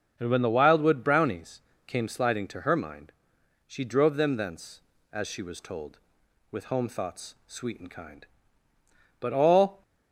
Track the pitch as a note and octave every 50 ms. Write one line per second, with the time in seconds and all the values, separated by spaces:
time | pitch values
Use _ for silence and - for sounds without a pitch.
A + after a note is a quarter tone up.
0 | _ _ _ _ A#2+ A#2+ B2 B2+ B2 A#2 A2 B2 C#3 D#3 E3 D#3 D3 D#3+ D#3 C3
1 | A2 D3 C#3+ D#3 E3 C3 F#2 E2 E2 - - - _ _ _ _ _ - - B2
2 | A2+ G#2+ - - B2+ A#2+ A#2 G#2 G2 F2+ - F#2 F#2 C3+ E3+ D#3 F2+ D#2 D2 D2
3 | D2 - _ _ _ _ _ _ _ _ _ _ _ _ - - C3+ A2 A2 C3+
4 | D3 D#3+ C#3+ C#3 D3+ D3 C3+ A2 G#2 F#2 E2 - - - - - _ _ _ _
5 | _ _ - G#2+ G2+ - - - G2 F2 E2+ - - - G2 D#2+ D2+ C#2+ - _
6 | _ _ _ _ _ _ _ _ _ _ - G2+ - - C3+ B2+ B2 A2+ - -
7 | F#2+ F2 - - - - - _ _ _ - - B2 A#2+ G2+ - F2+ F2 - F2+
8 | E2+ D#2 C#2+ C#2 - _ _ _ _ _ _ _ _ _ _ _ _ _ _ _
9 | _ _ _ _ - A#2+ A#2+ C3+ D3 E3 F3 F#3+ G3 F#3+ F#3+ _ _ _ _ _
10 | _ _